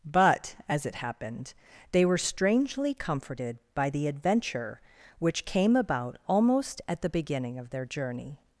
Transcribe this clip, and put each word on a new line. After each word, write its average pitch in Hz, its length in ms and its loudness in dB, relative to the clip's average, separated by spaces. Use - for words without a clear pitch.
But, 170 520 4
as 147 180 -2
it 127 100 -4
happened, 120 580 -8
they 180 140 6
were 180 120 4
strangely 262 760 0
comforted 127 640 -6
by 143 140 0
the 147 180 -2
adventure 143 720 0
which 165 260 0
came 202 300 4
about 127 420 -2
almost 240 600 2
at 175 140 -4
the 180 80 -2
beginning 135 500 -4
of 123 100 -12
their 131 160 -6
journey. 127 540 -8